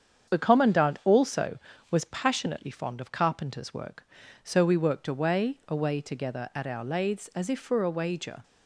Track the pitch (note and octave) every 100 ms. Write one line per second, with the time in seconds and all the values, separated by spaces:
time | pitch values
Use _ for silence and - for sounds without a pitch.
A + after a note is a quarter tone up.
0 | _ _ _ F3 - B3 B3+ F3+ D3 -
1 | G3 A3 C#4 - - - - - _ E3+
2 | - - C4 - E3+ D3 C#3 - C3 A#2+
3 | B2+ - E3 - C#3+ - - - - -
4 | _ - - - - F#3 F3 F3 D#3 C3+
5 | - C3+ D#3+ F#3 A#3 C#4 - D3+ D3+ D3
6 | - C3 C3+ B2 A#2+ C#3+ C3 A#2+ A#2+ E3+
7 | G3 G3+ - F#3 F3+ C4 - A#3+ F3+ E3
8 | E3+ F3+ - A2+ - _